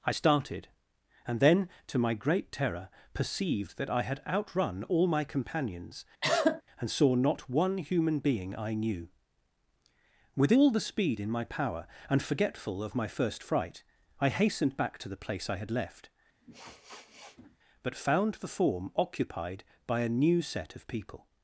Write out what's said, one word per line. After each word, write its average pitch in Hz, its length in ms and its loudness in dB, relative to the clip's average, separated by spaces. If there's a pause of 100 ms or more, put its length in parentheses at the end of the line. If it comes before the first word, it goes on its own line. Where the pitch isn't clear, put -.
I - 80 2
started; 127 580 2 (600)
and 120 120 -2
then, 180 280 8 (200)
to - 100 -2
my 117 160 2
great 151 400 -2
terror, 95 340 -4 (240)
perceived 131 640 -2
that - 140 -6
I 120 120 0
had 127 240 -4
outrun 165 580 -2
all 180 240 2
my 151 180 0
companions, 110 800 -6 (720)
and 113 120 -4
saw 135 240 4
not 127 340 2
one 185 300 0
human 160 420 2
being 101 360 0
I 110 180 -4
knew! 107 340 -2 (1300)
With 139 160 4
all 277 180 8
the 220 120 2
speed 143 380 0
in 104 100 -2
my 117 160 -2
power, 92 420 -4 (220)
and 139 120 4
forgetful 113 640 -2
of 104 120 -8
my 117 120 -2
first - 340 -2
fright, 92 400 -2 (380)
I 139 80 2
hastened - 480 0
back - 220 -4
to - 100 -12
the 95 80 -8
place - 320 -6
I 101 80 -2
had 101 160 -6
left; - 400 -6 (1700)
but - 140 -6
found 190 400 0
the - 160 -12
form 98 460 0
occupied 92 680 -4 (240)
by 120 140 0
a 117 80 0
new 160 320 2
set - 340 -8
of - 100 -14
people. - 440 -10 (140)